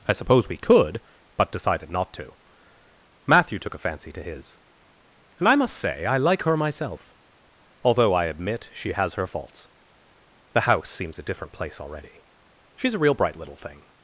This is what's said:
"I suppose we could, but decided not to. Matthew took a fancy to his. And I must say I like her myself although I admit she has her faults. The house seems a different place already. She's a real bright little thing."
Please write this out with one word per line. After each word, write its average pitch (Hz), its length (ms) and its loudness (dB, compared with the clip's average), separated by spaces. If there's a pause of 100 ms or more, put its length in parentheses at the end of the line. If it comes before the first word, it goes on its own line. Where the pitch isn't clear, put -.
"I 107 60 0
suppose - 340 2
we 85 100 -8
could, 117 440 4 (360)
but - 140 2
decided 85 380 -2
not 90 260 -2
to. - 200 -12 (880)
Matthew 147 340 2
took - 140 -8
a 92 60 -14
fancy 80 320 -8
to 78 120 -12
his. 78 340 -14 (800)
And 180 80 2
I 254 80 6
must 285 220 0
say 78 280 -4
I 123 120 0
like 165 260 2
her 160 140 2
myself 151 580 -6 (680)
although 117 300 6
I 87 120 4
admit 87 480 -6
she - 200 -8
has 92 220 0
her 92 120 -2
faults. - 420 -12 (840)
The 113 100 4
house 104 280 2
seems 82 280 -8
a 80 60 -14
different 92 280 -8
place - 280 -10
already. 73 440 -14 (520)
She's 254 180 -2
a 208 40 -4
real 147 160 4
bright 85 220 0
little 73 200 -14
thing." 76 280 -16 (200)